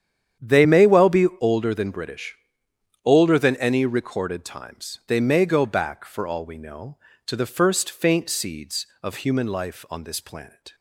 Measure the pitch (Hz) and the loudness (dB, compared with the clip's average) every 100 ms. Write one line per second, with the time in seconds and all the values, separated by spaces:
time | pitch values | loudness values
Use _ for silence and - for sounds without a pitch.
0 | _ _ _ _ 117 139 151 160 208 190 | _ _ _ _ 4 6 6 6 8 8
1 | 190 185 180 - 113 113 113 107 98 95 | 6 4 0 0 0 0 -2 -2 -4 -6
2 | 78 69 - - _ _ _ _ _ _ | -12 -12 -16 -18 _ _ _ _ _ _
3 | 120 147 165 156 135 127 123 127 131 120 | 4 4 6 4 2 0 0 0 0 -2
4 | - 104 92 87 - - 62 - - - | -4 -6 -6 -8 -12 -18 -20 -18 -18 -18
5 | _ 117 120 156 185 156 127 104 78 71 | _ -2 2 0 2 0 0 -4 -6 -10
6 | - - 90 82 82 80 78 76 113 147 | -14 -10 -8 -8 -8 -14 -16 -16 -16 -18
7 | _ _ - 120 123 - 180 190 - - | _ _ -12 -6 -6 0 0 0 -8 -2
8 | 170 165 - - 101 78 73 - - _ | 0 0 -4 -8 -8 -10 -10 -12 -12 _
9 | 101 - 135 131 117 95 90 - - 82 | -12 -6 -4 -2 -4 -6 -8 -12 -14 -14
10 | 80 - - 82 73 _ - _ | -12 -14 -14 -20 -20 _ -20 _